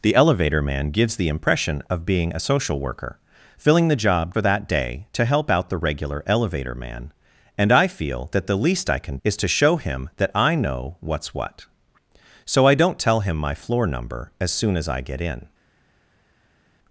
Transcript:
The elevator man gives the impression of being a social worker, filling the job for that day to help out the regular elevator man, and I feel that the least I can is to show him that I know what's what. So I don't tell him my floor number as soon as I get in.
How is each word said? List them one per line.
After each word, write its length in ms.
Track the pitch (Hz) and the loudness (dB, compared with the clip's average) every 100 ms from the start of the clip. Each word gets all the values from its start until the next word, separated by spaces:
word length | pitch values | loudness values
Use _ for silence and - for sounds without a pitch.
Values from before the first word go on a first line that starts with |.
The 120 | 104 | 4
elevator 480 | 117 160 104 76 76 | 6 6 4 2 2
man 260 | 71 69 73 | 0 0 0
gives 260 | 78 113 | 2 0
the 120 | - 82 | 2 -2
impression 560 | 76 - - - 73 - | 0 0 0 0 -4 -4
of 180 | 87 87 | -4 0
being 260 | 92 85 | 0 0
a 60 | 82 | -4
social 420 | - 139 - 71 | -2 -2 -2 -4
worker, 400 | 67 - 60 - _ _ - _ | -4 -8 -12 -14 _ _ -20 _
filling 320 | 151 165 170 | 4 4 4
the 80 | 139 | 2
job 360 | 104 87 85 | 2 2 0
for 100 | 110 | 0
that 280 | 101 104 - | 0 0 0
day 380 | 76 62 65 - | -2 -2 -8 -8
to 120 | - | -2
help 260 | 120 147 151 | 0 0 2
out 200 | 90 - | 0 0
the 60 | 87 | -2
regular 460 | 80 71 73 73 | -2 -2 -4 -4
elevator 500 | - 110 107 82 64 | 0 0 0 -4 -6
man, 360 | 62 60 58 65 _ _ _ _ - | -8 -10 -10 -14 _ _ _ _ -2
and 140 | 104 | 4
I 160 | 127 180 | 4 4
feel 400 | - 76 62 64 | -2 -6 -4 -2
that 160 | 98 - | -4 0
the 100 | 98 | 0
least 320 | 143 190 - | 0 0 -2
I 100 | 65 | -4
can 180 | - 67 | -4 -4
is 120 | 107 - | -2 -2
to 100 | 92 | -2
show 300 | - 147 165 | 2 2 2
him 340 | 82 65 65 - | -2 -6 -8 -4
that 140 | 98 | -2
I 200 | 101 131 | 0 0
know 420 | 165 87 64 65 87 | 0 -2 -4 -8 -10
what's 320 | 80 76 - | -6 -6 -6
what. 320 | - 50 - - _ _ _ _ _ _ - | -8 -10 -12 -20 _ _ _ _ _ _ -20
So 220 | - 139 135 | -2 4 6
I 80 | |
don't 240 | 139 175 143 | 6 2 2
tell 220 | 117 113 | 2 2
him 160 | 101 78 | 2 -2
my 180 | 73 | -2
floor 320 | 71 - 120 104 | -6 -2 0 0
number 440 | 62 58 58 62 _ | -2 -6 -10 -12 _
as 120 | 90 | -4
soon 260 | - 110 87 | 0 0 0
as 100 | 78 | -2
I 140 | 65 | -6
get 200 | 67 65 | -6 -6
in. 280 | 85 60 - _ _ _ _ _ _ _ _ _ _ _ _ _ _ | -6 -6 -14 _ _ _ _ _ _ _ _ _ _ _ _ _ _